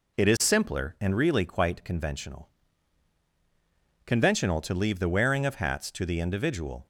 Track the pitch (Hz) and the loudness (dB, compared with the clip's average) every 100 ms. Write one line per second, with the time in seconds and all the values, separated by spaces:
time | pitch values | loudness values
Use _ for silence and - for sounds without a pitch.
0 | _ - 101 117 - 214 214 69 67 - | _ 2 4 4 4 2 2 -2 -4 -4
1 | 98 98 160 135 87 - 87 87 - 85 | -2 2 2 2 0 0 0 0 -6 -4
2 | 80 71 - 69 - _ _ _ _ _ | -4 -6 -10 -14 -18 _ _ _ _ _
3 | _ _ _ _ _ _ _ _ _ _ | _ _ _ _ _ _ _ _ _ _
4 | - 117 160 208 101 80 - 90 107 92 | -2 2 4 2 0 0 -2 -2 0 0
5 | 87 92 123 139 139 135 78 67 - - | 0 2 2 0 -2 -2 -4 -4 -8 -8
6 | 90 85 87 98 151 104 73 62 | -4 -2 -2 -2 -4 -4 -8 -8